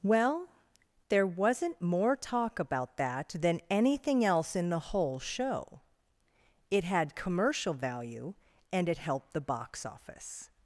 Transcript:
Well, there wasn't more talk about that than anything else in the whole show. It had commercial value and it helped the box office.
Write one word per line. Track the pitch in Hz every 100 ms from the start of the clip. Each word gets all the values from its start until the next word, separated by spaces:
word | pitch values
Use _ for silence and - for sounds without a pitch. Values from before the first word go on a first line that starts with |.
Well, | 196 226 240 320 359 _ _ _ _ _ _
there | 202 196
wasn't | 175 208 247 349 -
more | 175 175 220
talk | 269 - 240 233 -
about | 151 131 127 -
that | 131 127 143 165
than | 170 170 _
anything | 196 247 285 - 262
else | 214 170 160
in | 185 175
the | 170
whole | - 202 151 131
show. | - - 254 196 - - _ _ _ _ _ _ _ _ _
It | 202
had | 175 185 151
commercial | - - 175 233 302 196
value | 139 127 123 120 117 135 - _ _ _
and | 185 170
it | 165
helped | 160 135 _
the | 156
box | 139 120 117 -
office. | 110 - - - - - - _